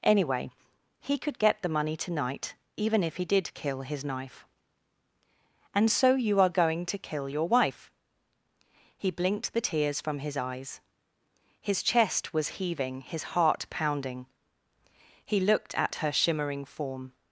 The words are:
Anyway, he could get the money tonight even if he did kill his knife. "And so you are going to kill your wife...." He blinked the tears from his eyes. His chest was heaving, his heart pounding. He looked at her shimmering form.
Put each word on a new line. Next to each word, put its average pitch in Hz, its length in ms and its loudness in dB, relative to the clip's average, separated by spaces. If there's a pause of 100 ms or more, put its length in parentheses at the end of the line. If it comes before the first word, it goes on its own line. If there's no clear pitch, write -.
Anyway, 139 460 4 (500)
he 285 180 -2
could - 220 -6
get - 220 2
the 175 80 -2
money 156 260 0
tonight 147 600 -4 (220)
even 208 260 2
if 160 140 -2
he 180 80 -2
did 190 280 0
kill 135 280 -4
his 135 220 -6
knife. 135 420 -8 (1300)
"And 220 180 4
so 262 240 6
you 214 240 2
are 185 100 6
going 170 380 2
to 202 100 -6
kill 143 320 -6
your 151 200 -2
wife...." 202 440 0 (1040)
He 190 140 -2
blinked 185 440 -2
the 233 60 0
tears 147 400 -2
from 147 200 -4
his 143 160 -6
eyes. 127 440 -6 (800)
His - 220 -2
chest - 500 2
was - 280 -2
heaving, 139 420 -2
his - 240 -8 (100)
heart 165 360 2
pounding. 135 560 -4 (1000)
He 208 160 0
looked 196 340 0
at - 220 -2
her 147 160 -2
shimmering 143 540 -2
form. 131 480 -8 (180)